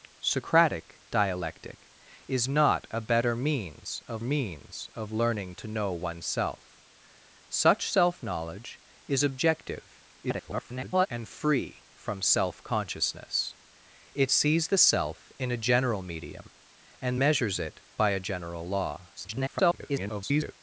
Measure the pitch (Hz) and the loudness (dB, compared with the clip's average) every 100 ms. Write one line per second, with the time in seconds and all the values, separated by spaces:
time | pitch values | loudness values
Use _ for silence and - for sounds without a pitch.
0 | - - - 135 - 165 165 87 - - | -20 -8 -4 -4 4 4 4 0 -8 -20
1 | - 113 98 92 82 - - - - - | -2 0 2 0 -4 -6 -14 -14 -20 -20
2 | - - - 131 120 143 143 85 - 117 | -20 -20 -4 -2 0 4 4 4 0 -6
3 | 110 117 120 117 143 143 92 - - - | 2 2 4 0 0 0 -4 -10 -10 -12
4 | - 113 120 147 110 78 - - - 120 | -8 -4 0 0 -2 -6 -12 -14 -12 -10
5 | 107 110 117 110 92 90 110 110 101 87 | -4 0 2 0 -4 -8 -6 -2 -2 -2
6 | 85 85 - - 92 - - - - - | -4 -4 -4 -2 -2 -4 -16 -20 -20 -20
7 | - - - - - - 160 202 - 196 | -20 -20 -20 -20 -8 2 4 4 2 4
8 | 180 - 110 85 82 92 120 - - - | 4 2 -4 -4 -4 -8 -12 -18 -20 -20
9 | - 135 143 131 165 160 - 78 - - | -4 0 0 2 2 2 -4 -10 -10 -20
10 | - - 135 - - 208 - 127 123 185 | -20 -8 -4 -4 -4 -6 -6 -8 0 0
11 | 294 120 113 - 151 139 82 - - - | 2 -2 -8 -2 2 2 0 -12 -20 -10
12 | - 98 - 113 92 - - 113 101 - | -6 -2 2 2 2 -2 -2 -2 -2 -4
13 | - - - - - - - - - - | -4 -4 -4 -2 -2 -8 -20 -20 -20 -20
14 | - 143 135 - 147 160 - 190 - 98 | -10 0 2 4 4 2 2 4 4 4
15 | 78 78 - - 127 120 113 123 131 101 | 0 -4 -16 -6 -2 0 4 4 4 0
16 | 90 82 76 87 - - - - - - | -2 -6 -6 -12 -16 -20 -20 -20 -20 -6
17 | 127 123 143 151 110 95 80 - - - | -2 2 2 2 0 0 -4 -6 -14 0
18 | 107 98 95 92 85 85 85 98 85 76 | 2 2 -2 -4 -4 -6 -2 0 0 -4
19 | 90 - - 110 135 - 175 - - 139 | -12 -16 -8 -4 -4 0 0 0 -4 -4
20 | 101 104 101 143 151 - | -2 -6 0 0 -2 -8